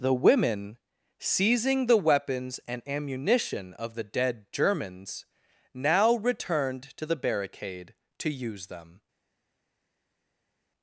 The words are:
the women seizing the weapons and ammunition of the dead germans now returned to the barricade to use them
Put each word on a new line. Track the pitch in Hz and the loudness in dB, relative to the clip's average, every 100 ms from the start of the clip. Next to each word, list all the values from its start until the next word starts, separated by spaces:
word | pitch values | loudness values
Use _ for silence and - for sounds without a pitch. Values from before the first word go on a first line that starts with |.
the | 131 | 2
women | 127 160 269 139 101 101 117 _ _ _ _ | 6 6 6 2 0 -6 -14 _ _ _ _
seizing | - - 202 240 240 269 | -4 0 2 2 2 0
the | 240 | 4
weapons | 226 156 143 139 127 127 - - | 4 6 4 2 -4 -4 -10 -8
and | 123 143 | -8 -4
ammunition | 143 147 131 147 233 - 113 92 | -4 -4 -4 2 2 2 -6 -6
of | - 117 110 | -8 -8 -6
the | |
dead | 104 123 127 120 101 | -4 -2 -2 -2 -10
germans | - 165 190 98 92 98 - - _ _ _ _ | 0 0 0 -4 -8 -12 -14 -16 _ _ _ _
now | 127 143 175 226 240 | -4 0 4 4 2
returned | 220 240 - 160 135 131 - - | 0 -2 -2 0 0 -4 -10 -10
to | 151 | -4
the | 156 | -2
barricade | 127 107 98 - 101 92 87 _ _ _ | 0 -2 -4 -8 -8 -8 -12 _ _ _
to | 156 | -6
use | 139 120 101 - | -4 -6 -6 -10
them | 87 82 90 _ _ _ _ _ _ _ _ _ _ _ _ _ _ _ _ _ _ | -14 -14 -20 _ _ _ _ _ _ _ _ _ _ _ _ _ _ _ _ _ _